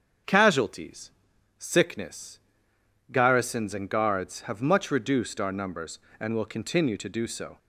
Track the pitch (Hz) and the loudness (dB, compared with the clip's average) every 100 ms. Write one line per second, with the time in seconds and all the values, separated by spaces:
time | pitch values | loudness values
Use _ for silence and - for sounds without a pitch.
0 | _ _ - 190 214 139 104 - 80 - | _ _ 2 6 6 6 0 -4 -14 -14
1 | - _ _ _ _ _ - - - - | -20 _ _ _ _ _ 2 2 2 -2
2 | 82 - - - _ _ _ _ _ _ | -12 -12 -18 -20 _ _ _ _ _ _
3 | _ 127 123 127 113 120 104 101 98 110 | _ 4 6 6 2 -4 -4 -6 -2 0
4 | 107 95 90 - - 104 139 190 - 143 | 2 0 -4 -10 -10 -4 2 2 2 -2
5 | 104 135 101 - 98 95 95 85 80 - | 2 0 0 -4 -4 -4 -6 -8 -10 -14
6 | _ - 110 113 104 113 104 170 147 98 | _ -10 -4 -4 -4 -6 -2 0 0 -2
7 | 104 110 117 - 76 78 | -6 -6 -6 -6 -10 -12